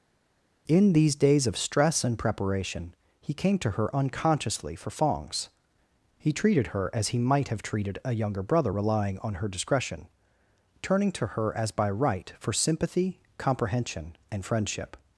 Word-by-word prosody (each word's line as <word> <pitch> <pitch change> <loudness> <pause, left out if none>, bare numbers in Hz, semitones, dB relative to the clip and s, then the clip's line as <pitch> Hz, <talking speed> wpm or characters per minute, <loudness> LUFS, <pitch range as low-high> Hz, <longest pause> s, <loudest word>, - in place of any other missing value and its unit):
In 185 +3 +7
these 155 -2 +6
days 140 -2 +5
of - - -1
stress 145 +1 +3
and 120 -3 -1
preparation 95 -5 -3 0.3
he 150 - -5
came 190 +7 +2
to 120 - -1
her 110 +6 -2
unconsciously 135 -3 0
for - - -10
fongs; - - -1 0.7
he 155 - 0
treated 210 - +2
her 95 -2 -2
as 115 0 -1
he - - +1
might 135 +2 +3
have 115 -4 -5
treated 100 -3 -4
a 125 -3 -2
younger 105 -3 -3
brother 160 - +2
relying 100 0 0
on 105 -1 -6
her - - -2
discretion, 90 -3 -2 0.7
turning 195 +1 +2
to 115 - -5
her 110 -2 -1
as 110 -1 -2
by 105 +1 0
right 100 - -1
for - - -3
sympathy, 175 +3 +1 0.2
comprehension, 120 - -2 0.2
and 100 -2 -6
friendship. 110 -4 -3
115 Hz, 160 wpm, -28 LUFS, 100-145 Hz, 0.7 s, In